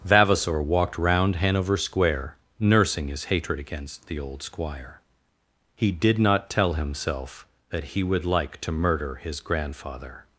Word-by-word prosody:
Vavasor 100 -6 +5
walked 90 +4 +1
round 90 +3 +3
Hanover 95 +2 +1
Square, 80 -10 0 0.2
nursing 105 -8 +4
his 70 -1 -6
hatred - - -1
against 70 0 -10
the 80 - -7
old 70 -1 -9
Squire. 75 -6 -9 0.7
He 105 -3 +1
did 110 +6 +3
not 100 -2 +3
tell 95 -5 +2
himself 70 -2 -5 0.2
that - - -5
he 100 - -3
would 90 -1 0
like 90 -1 -1
to 85 - -4
murder 80 -5 -1
his 80 -4 -8
grandfather. 75 -4 -6
85 Hz, 145 wpm, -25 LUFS, 75-95 Hz, 0.7 s, Vavasor